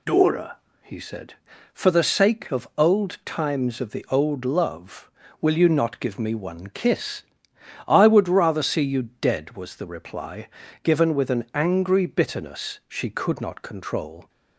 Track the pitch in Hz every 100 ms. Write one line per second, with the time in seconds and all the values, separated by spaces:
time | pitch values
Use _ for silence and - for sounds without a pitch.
0 | - 151 - - - - _ _ - 87
1 | - 85 - - _ - _ - 190 170
2 | 156 - 202 226 - 131 - - 160 202
3 | 196 - - - 151 143 123 117 113 -
4 | - 135 151 143 123 160 139 78 92 -
5 | - _ - _ 151 160 170 156 117 -
6 | 113 101 110 113 92 85 98 - 240 -
7 | - - _ _ _ _ - - - 156
8 | 220 214 175 185 165 156 - 165 139 135
9 | 120 _ 131 87 80 - 90 - 90 85
10 | - 90 76 95 - - - - - 151
11 | 165 143 127 120 - 143 165 185 180 190
12 | 185 - 156 107 73 73 - - _ -
13 | 113 - - 113 95 - - 101 - 107
14 | 78 82 - _ _